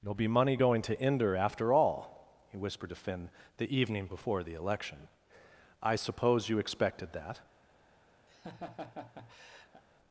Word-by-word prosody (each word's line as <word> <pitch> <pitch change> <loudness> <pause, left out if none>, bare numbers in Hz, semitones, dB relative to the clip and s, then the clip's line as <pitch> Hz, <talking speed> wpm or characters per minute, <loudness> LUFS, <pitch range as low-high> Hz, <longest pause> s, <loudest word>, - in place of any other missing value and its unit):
"There'll 105 0 -5
be 110 +1 +1
money 125 +4 +4
going 125 -3 +5
to 110 - -2
inder 130 -7 +2
after 105 +2 +1
all," - - +2 0.2
he - - -17
whispered 95 -2 -7
to - - -8
Finn 90 -2 -8 0.3
the 115 +5 -3
evening 110 -7 +1
before 90 0 -3
the 85 -1 -11
election. 100 +6 -5 0.7
"I - - +2
suppose 120 -3 +1
you 110 - +2
expected 100 - -2
that." - - -10
105 Hz, 130 wpm, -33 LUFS, 95-120 Hz, 0.7 s, going